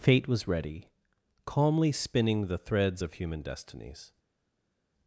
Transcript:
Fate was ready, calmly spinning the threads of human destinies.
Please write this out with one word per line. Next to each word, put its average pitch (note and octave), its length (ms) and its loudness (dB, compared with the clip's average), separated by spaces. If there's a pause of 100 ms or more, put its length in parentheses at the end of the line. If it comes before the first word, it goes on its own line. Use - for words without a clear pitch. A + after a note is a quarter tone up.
Fate C3 260 6
was A#2+ 200 0
ready, D#2+ 420 -4 (560)
calmly D3+ 460 2
spinning A2 560 0
the F2 100 -2
threads F#2+ 460 0
of - 180 -8
human D#2+ 220 -4
destinies. C2+ 720 -12 (920)